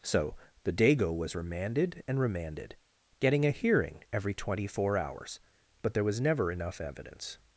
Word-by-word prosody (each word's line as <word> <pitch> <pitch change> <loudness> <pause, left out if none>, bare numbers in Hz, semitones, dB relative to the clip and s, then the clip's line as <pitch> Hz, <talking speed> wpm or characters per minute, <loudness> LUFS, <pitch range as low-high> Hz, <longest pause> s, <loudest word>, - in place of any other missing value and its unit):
So - - +1 0.3
the - - -1
dago 110 - +5
was 80 0 -4
remanded 100 - -2
and 130 +1 0
remanded, 85 -11 -3 0.4
getting 145 +2 +5
a 145 - +5
hearing 220 - +2
every 100 -1 -1
twenty 100 +1 -3
four 100 0 0
hours, 75 -9 -5 0.4
but - - -1
there 105 - +2
was 105 +2 0
never 150 - +2
enough 90 +1 -6
evidence. - - -9
100 Hz, 160 wpm, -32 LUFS, 85-135 Hz, 0.4 s, dago